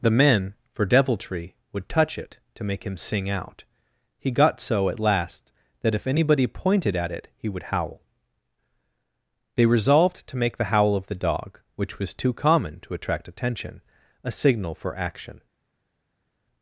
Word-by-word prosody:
The 115 - +4
men, 110 -6 +5 0.2
for 105 - 0
deviltry, 105 -7 +1 0.2
would 100 -1 -7
touch 160 -1 +2
it, - - -11 0.2
to - - -9
make 100 +1 -4
him 95 -2 -5
sing 100 +3 -1
out; 100 -3 -5 0.5
he 135 - -3
got 145 +5 +5
so 100 -6 +1
at - - -5
last, 105 -5 0 0.3
that 110 - +1
if 105 - -4
anybody 150 -2 +3
pointed 185 - 0
at 85 0 -2
it 85 - -9
he 110 - -5
would 95 -3 -7
howl. - - -4 1.6
They 120 - +6
resolved 140 - +4
to 130 - -8
make 120 -1 0
the 115 -4 -2
howl 105 -1 +4
of 100 0 -3
the 105 - -5
dog, 90 - -3 0.2
which - - -5
was 100 -3 -3
too 130 -1 -1
common 145 - +2
to - - -9
attract - - -4
attention, 120 -5 -5 0.4
a - - -4
signal 105 - +1
for - - -7
action. - - -7
110 Hz, 165 wpm, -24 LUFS, 100-130 Hz, 1.6 s, They